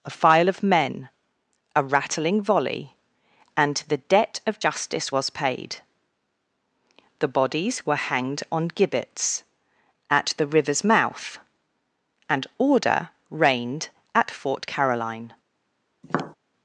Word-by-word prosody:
A - - -12
file 165 +2 +6
of 195 +2 -4
men, 170 -8 +2 0.7
a 150 - +4
rattling 155 +8 +1
volley, 205 -1 -1 0.6
and 145 -2 +2
the 150 -1 0
debt 195 - +2
of 215 -1 -2
justice 155 -6 -2
was 135 +1 -1
paid. 135 -4 -4 1.4
The 150 - +1
bodies 155 - -1
were 150 -1 0
hanged 130 +3 -2
on 165 0 -1
gibbets, 190 +3 -1 0.7
at 145 0 +3
the 155 - 0
river's 145 -1 +2
mouth, 225 +2 +2 0.9
and 140 -3 +1
order 245 -9 +2 0.2
reigned 135 -1 +1 0.2
at - - +3
Fort - - -5
Caroline. 115 -4 -2
150 Hz, 110 wpm, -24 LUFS, 135-175 Hz, 1.4 s, file